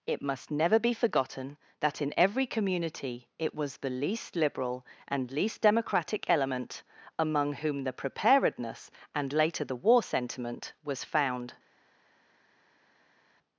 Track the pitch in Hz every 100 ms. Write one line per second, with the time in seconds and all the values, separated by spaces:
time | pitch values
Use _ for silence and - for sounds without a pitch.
0 | - 156 139 135 - 147 170 220 233 233
1 | 220 147 127 - 131 147 _ _ 147 -
2 | 147 - 190 226 262 233 196 180 170 -
3 | 131 120 _ - 160 147 143 - 135 127
4 | 151 220 - 170 151 - 127 127 - -
5 | - 139 127 135 214 - 214 220 220 190
6 | - 208 - 160 139 127 123 - _ -
7 | - - 156 151 143 139 151 143 135 -
8 | 135 - 214 269 185 - 117 117 - -
9 | - 151 139 147 160 - 131 127 180 240
10 | - 139 123 - 120 135 - - 147 135
11 | - 156 135 127 123 - _ _ _ _
12 | _ _ _ _ _ _ _ _ _ _
13 | _ _ _ _ _